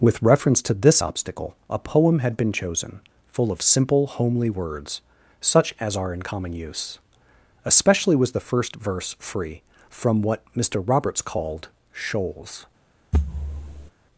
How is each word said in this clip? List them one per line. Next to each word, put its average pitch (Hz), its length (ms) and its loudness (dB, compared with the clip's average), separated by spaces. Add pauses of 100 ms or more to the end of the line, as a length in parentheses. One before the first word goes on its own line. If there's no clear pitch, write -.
With 117 220 4
reference 127 400 4
to - 100 -2
this 120 300 6
obstacle - 560 -6 (120)
a - 80 -4
poem 165 440 2
had 120 160 -2
been 110 160 0
chosen 87 480 -6 (320)
full 120 180 0
of 87 100 -6
simple, 139 460 2
homely 120 420 0
words, 80 520 -8 (400)
such - 400 2
as 104 160 -2
are 92 160 -2
in 87 100 -6
common 92 320 -6
use; 80 440 -10 (680)
especially 190 500 4
was 127 160 2
the - 160 -6
first - 300 -2
verse 95 440 -6
free 82 440 -8 (260)
from 110 320 0
what 107 220 -2 (100)
Mister 113 280 -2
Roberts 110 420 0
called 78 460 -6 (240)
"shoals." 85 760 -6 (1500)